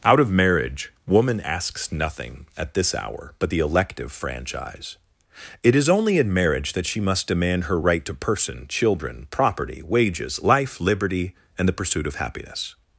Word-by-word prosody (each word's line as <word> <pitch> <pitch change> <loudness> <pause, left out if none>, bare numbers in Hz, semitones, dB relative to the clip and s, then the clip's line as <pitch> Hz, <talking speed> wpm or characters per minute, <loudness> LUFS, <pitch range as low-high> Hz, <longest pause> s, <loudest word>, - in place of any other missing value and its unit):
Out 135 - +8
of 140 -9 +4
marriage, 90 -7 +2
woman 110 +2 +3
asks - - -4
nothing, 75 -6 -6
at - - -7
this - - +2
hour, - - -8
but - - 0
the - - 0
elective 90 +5 -1
franchise. 65 0 -8 0.7
It 120 +2 +7
is 145 +3 +4
only 200 0 +4
in 100 - +3
marriage 85 -4 +1
that 90 -1 -3
she 110 - -2
must 95 -2 0
demand 90 0 +1
her 85 -2 -1
right 85 0 +2
to - - -5
person, 65 -1 -2
children, 65 +2 -1
property, - - -1
wages, 110 -7 0
life, 135 -6 +3
liberty, 95 -1 0 0.2
and 90 0 +2
the 95 - -2
pursuit 85 -5 -1
of 75 - -6
happiness. - - -7
90 Hz, 165 wpm, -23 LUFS, 80-105 Hz, 0.7 s, Out